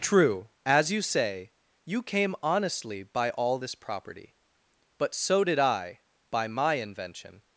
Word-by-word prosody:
True, 160 - +4 0.2
as 145 +6 +5
you 215 0 +1
say, 95 - -1 0.3
you 220 +9 -3
came 200 -4 0
honestly 155 - -1
by 120 +5 -1
all 120 +2 0
this 130 -1 -7
property: - - -11 0.6
but - - -1
so 195 +1 +3
did 170 -6 +1
I 135 - +1 0.3
by 115 -1 -1
my 150 +8 +1
invention. 100 - -9
135 Hz, 145 wpm, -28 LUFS, 110-185 Hz, 0.6 s, as